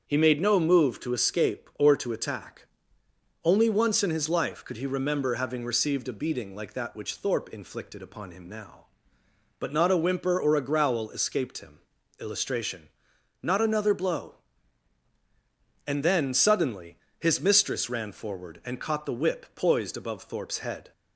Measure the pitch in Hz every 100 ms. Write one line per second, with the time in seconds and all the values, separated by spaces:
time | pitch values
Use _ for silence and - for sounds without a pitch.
0 | _ 147 160 147 202 202 160 180 143 117
1 | 123 120 - 170 147 101 - - 147 143
2 | 123 110 - 123 - - - _ _ _
3 | _ _ _ _ 165 202 226 202 226 214
4 | 190 160 147 170 123 98 - 117 135 135
5 | 139 147 135 117 127 123 120 120 151 139
6 | 123 104 160 131 98 95 104 127 117 110
7 | 101 - 202 165 - 107 95 120 - 98
8 | 92 110 98 87 90 107 92 - _ _
9 | _ _ _ _ _ _ 135 151 175 185
10 | 165 185 180 175 147 151 135 156 143 117
11 | 110 - - 143 123 - 80 76 _ _
12 | _ _ 110 101 - 123 110 90 78 _
13 | _ _ _ _ 139 196 220 214 208 175
14 | 185 151 90 - _ _ _ _ _ _
15 | _ _ _ _ _ _ _ _ - 143
16 | 147 190 135 127 208 214 147 98 85 -
17 | _ _ 165 139 160 196 - 113 - 120
18 | 107 - 110 92 90 82 - 127 - 151
19 | - 120 151 - - - 180 135 101 120
20 | 104 107 - 110 98 - 123 90 - _
21 | _